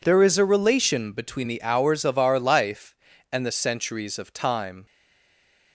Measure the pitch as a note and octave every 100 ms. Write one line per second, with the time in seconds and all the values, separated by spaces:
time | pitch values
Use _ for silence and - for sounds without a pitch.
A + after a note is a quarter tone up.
0 | F3+ F#3 G3 F3+ G3 G3+ G#3 C4 - C3+
1 | G#2+ G#2 A#2 C3+ A#2+ A#2 A2+ A#2+ C#3+ D3+
2 | D3 C3 C3 C3 B2+ D3+ G#2 G#2 - _
3 | _ _ _ C3 B2 - B2+ A#2 - A2+
4 | G#2 - F#2+ - C3+ A#2 F#2+ F#2 F#2+ _
5 | _ _ _ _ _ _ _